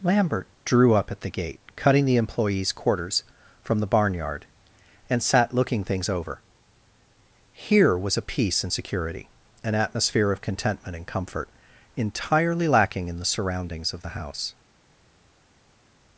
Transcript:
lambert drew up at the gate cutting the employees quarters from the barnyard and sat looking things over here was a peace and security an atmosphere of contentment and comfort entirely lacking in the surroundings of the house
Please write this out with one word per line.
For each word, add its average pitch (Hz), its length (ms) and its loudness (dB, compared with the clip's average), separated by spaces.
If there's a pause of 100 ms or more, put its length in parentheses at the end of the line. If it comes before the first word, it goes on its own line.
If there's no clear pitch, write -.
lambert 180 440 2 (180)
drew 123 300 6
up 101 160 2
at 104 100 -8
the 110 80 -4
gate 82 300 -6 (160)
cutting 139 300 4
the 127 120 4
employees 101 540 -2
quarters 90 520 -2 (400)
from 107 160 -2
the 107 80 -2
barnyard 90 580 0 (640)
and 120 140 0
sat 120 300 2
looking 123 300 0
things 95 260 -4
over 82 320 -6 (1120)
here 165 440 4
was 101 200 -2
a - 40 -2
peace - 420 -2
and 92 100 -6
security 82 580 -6 (340)
an 107 120 -2
atmosphere 107 540 2
of 98 120 -2
contentment - 540 -4
and 85 100 -12
comfort - 420 -6 (480)
entirely 165 720 0
lacking 98 400 4
in 85 100 -6
the 87 80 -8
surroundings 90 680 -4
of 85 80 -14
the 82 80 -10
house - 460 -10 (1600)